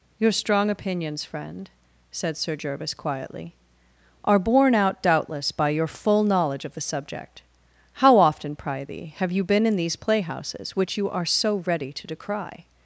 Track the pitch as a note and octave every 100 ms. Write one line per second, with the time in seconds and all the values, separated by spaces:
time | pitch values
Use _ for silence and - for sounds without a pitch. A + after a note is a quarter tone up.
0 | _ _ A3 G3+ - G3+ G#3 G3+ G3 F3+
1 | D#3 D3+ - D3+ D3+ F3 G3 _ _ _
2 | _ - E3+ D3+ - D#3 D3+ C#3 D#3 -
3 | D#3 C3+ - - E3 _ _ _ _ _
4 | _ _ - G3+ F#3 C4 C4+ A3+ G3 -
5 | F#3 D#3+ - D3 - - D3 D3+ D#3+ -
6 | A3 G#3 G#3 F#3+ D#3 C#3 D3+ - - C#3+
7 | C#3+ - - - _ _ _ _ _ -
8 | C4+ A#3 E3 - D3 D3 D#3 C3+ C#3 D#2
9 | D#3+ - F#3 F#3 F3+ G#3 A3+ G3+ E3+ -
10 | - A3 D#3+ C3+ - - - - F#3 -
11 | G3 F3 E3+ - A3 G3+ F3 E3+ C3+ -
12 | E3+ D#3 - G#3 E3+ - - _